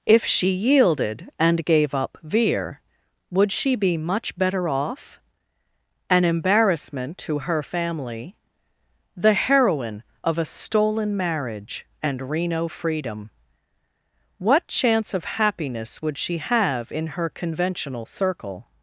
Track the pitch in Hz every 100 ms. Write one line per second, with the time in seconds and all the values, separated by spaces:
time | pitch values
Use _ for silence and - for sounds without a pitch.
0 | - 226 - - 190 185 226 285 208 147
1 | 110 107 214 - 165 165 160 156 147 139
2 | 131 - 156 208 220 107 85 - _ _
3 | _ _ _ 180 202 - 277 247 196 165
4 | 160 202 - - 185 185 175 135 151 254
5 | - - _ _ _ _ _ _ _ _
6 | _ 180 175 170 185 208 220 165 - 139
7 | 127 175 - 147 135 160 143 175 170 165
8 | 127 113 139 _ _ _ _ _ _ _
9 | _ - 214 202 - 277 240 151 117 104
10 | - _ - 160 156 - - 214 214 214
11 | 208 202 175 160 127 107 104 - - _
12 | 147 131 131 156 175 165 165 - 165 156
13 | 127 107 104 _ _ _ _ _ _ _
14 | _ _ _ _ 185 302 - - 240 220
15 | 214 180 - - 214 - 143 117 110 -
16 | 156 143 - 170 - 233 175 123 117 151
17 | 160 151 165 - 170 156 180 180 143 123
18 | 113 - 190 180 101 90 - _